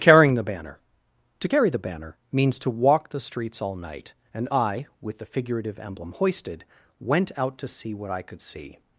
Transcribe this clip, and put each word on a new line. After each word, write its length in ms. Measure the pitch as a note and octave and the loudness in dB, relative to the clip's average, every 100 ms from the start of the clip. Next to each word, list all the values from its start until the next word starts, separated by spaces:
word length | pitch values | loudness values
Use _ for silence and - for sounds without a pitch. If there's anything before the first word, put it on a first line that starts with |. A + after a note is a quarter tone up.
CARRYING 320 | E3+ D#3+ D3 | 10 10 8
THE 80 | B2 | 4
BANNER 380 | G#2 F2+ D2+ - _ _ _ _ _ _ | -2 -8 -12 -16 _ _ _ _ _ _
"To 80 | F#3 | 0
carry 220 | C#4+ A3 | 2 2
the 160 | C3 | 0
banner" 320 | - D#2+ D#2+ - _ | -4 -8 -12 -16 _
means 260 | C3+ C3+ B2 | 2 2 2
to 100 | C3+ | -4
walk 400 | A2+ C3 D3+ - | 2 4 4 0
the 100 | C#3+ | -6
streets 420 | - B2 A2+ - | -6 -6 -8 -6
all 140 | G2+ | -6
night; 380 | F#2 E2+ D2 - _ _ | -6 -10 -12 -16 _ _
and 140 | A2+ B2 | -6 -2
I, 340 | C3+ A2 G2+ C#3+ _ | 0 0 -2 -10 _
with 160 | G#2 - | -12 -10
the 80 | |
figurative 560 | A2 C3 A#2+ A#2 G#2+ G2+ | -6 -6 -4 -4 -6 -10
emblem 320 | G#2+ F#2 F2 | -12 -12 -12
hoisted, 500 | - F#3+ F3+ - E2 - _ _ _ | -2 0 0 -6 -12 -16 _ _ _
went 320 | A2+ D3+ F#3+ - | -2 0 0 -4
out 200 | C3 C3 | -4 -4
to 100 | C3 | -10
see 260 | - A2+ | -8 -8
what 160 | G#2 G2+ | -8 -8
I 100 | F#2 | -8
could 200 | - F2+ | -10 -10
see. 380 | - D#2 C#2 - _ | -8 -8 -14 -20 _